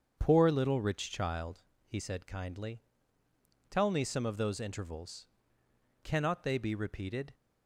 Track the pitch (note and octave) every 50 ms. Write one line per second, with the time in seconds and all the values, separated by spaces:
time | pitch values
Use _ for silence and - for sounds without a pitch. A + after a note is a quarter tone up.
0 | _ _ _ _ - - D#3 E3 E3 E3 D3+ C3+ C3 C3+ C#3 B2+ G#2 G#2 F#2+ -
1 | - - - - G2+ E2+ E2+ E2 E2 E2+ F2 - _ _ _ _ _ _ - G#2
2 | - - F#2+ F#2 - - G2 F#2+ F#2 F#2 F2 F#2+ G#2+ A2 A2+ A2+ _ _ _ _
3 | _ _ _ _ _ _ _ _ _ _ _ _ _ _ - F#3 G3+ G#3 F#3+ D3+
4 | C3 - - C#3 A#2+ A2+ G#2 G2+ A2 G#2 G2 - A2+ G2+ G2+ - G2 E2 E2 D#2
5 | F2 - - - - _ _ _ _ _ _ _ _ _ _ _ _ _ _ _
6 | _ - D#3 D#3 D3 D#3 F3 - - C#3+ C3 B2+ A2+ A2 G#2+ G2+ G#2+ G2 - -
7 | G2 F#2 G#2 B2+ C#3+ C#3+ - _ _ _ _ _ _